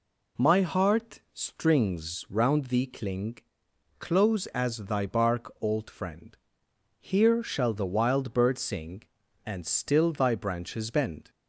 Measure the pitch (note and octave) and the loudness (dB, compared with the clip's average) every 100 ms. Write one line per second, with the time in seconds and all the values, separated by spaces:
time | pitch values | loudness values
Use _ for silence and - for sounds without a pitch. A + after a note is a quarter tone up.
0 | _ _ _ - C3+ F#3 F3 F#3 G3 A3 | _ _ _ 0 4 4 2 2 2 2
1 | - - _ - - - D#3+ D3+ G#2 F2 | -2 -20 _ -12 -12 -2 2 4 2 -2
2 | D#2+ E2 - G2+ B2 D3+ C3 B2 C3 - | -6 -10 -4 0 2 0 0 -2 -2 -6
3 | G2 F#2+ G#2+ A#2+ _ _ _ _ _ _ | -6 -4 -6 -8 _ _ _ _ _ _
4 | - F3 G#3+ A3 - B2 B2+ A2+ G2 G#2 | 0 2 4 2 -4 -2 -2 -4 -2 -2
5 | G2+ A#2 A#2 A#2+ - - G#2+ A2 G#2 - | 0 2 2 0 -4 -4 -2 -2 -4 -8
6 | F#2 E2 D#2+ - _ _ _ _ _ _ | -8 -8 -18 -20 _ _ _ _ _ _
7 | - F#3+ A3+ A#3 A3 - B2 G#2 F#2+ G2+ | -2 4 4 4 -2 -2 0 0 0 2
8 | A#2+ C3+ B2+ B2 B2 C3 - F2+ D#2+ F#2 | 2 2 0 2 2 2 -4 -6 -6 -12
9 | _ _ _ _ A#2 F#2+ - - - D3 | _ _ _ _ -8 -6 -2 -2 2 2
10 | E3+ D3+ C3 A2 G2+ F2+ F#2 A2+ A2 D3 | 2 0 0 0 -2 -4 -6 -6 -2 -2
11 | A#2 D#2 - _ | -2 -6 -14 _